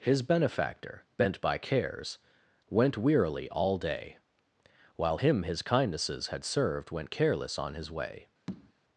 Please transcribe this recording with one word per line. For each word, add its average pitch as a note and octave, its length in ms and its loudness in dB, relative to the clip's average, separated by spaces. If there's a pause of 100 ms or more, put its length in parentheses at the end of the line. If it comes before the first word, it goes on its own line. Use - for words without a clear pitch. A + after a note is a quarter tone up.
His C3 220 4
benefactor, - 800 0 (140)
bent G2 240 2
by D2 180 0
cares, - 580 -2 (540)
Went A#2 260 4
wearily G2 540 2
all F#2+ 260 2
day; D#2+ 400 -4 (800)
While E2 240 0
him B2+ 260 2
his E2+ 180 -2
kindnesses F#2 680 0
had C#2 180 -8
served D#2 480 -2
Went D#2 180 -6
careless F2+ 480 -2
on C#2 140 -4
his D#2 180 -8
way. C#2 380 -8 (680)